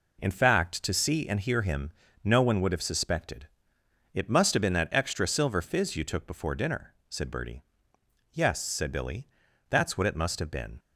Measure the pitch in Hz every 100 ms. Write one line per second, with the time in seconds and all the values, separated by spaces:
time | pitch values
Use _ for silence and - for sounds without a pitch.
0 | _ - 98 - 127 107 82 - - 95
1 | - 156 - 101 104 120 98 69 71 -
2 | _ _ 104 120 123 104 92 85 - -
3 | - 82 - 58 - _ _ _ _ _
4 | _ - 92 139 196 117 101 87 80 135
5 | - - 92 - 143 95 - 165 - -
6 | 76 85 - - 78 69 139 - - _
7 | _ - 65 64 58 62 _ _ _ _
8 | _ _ _ 156 151 - - - 76 71
9 | 64 95 - _ _ _ _ 131 160 -
10 | 95 - 82 - 78 69 55 60 _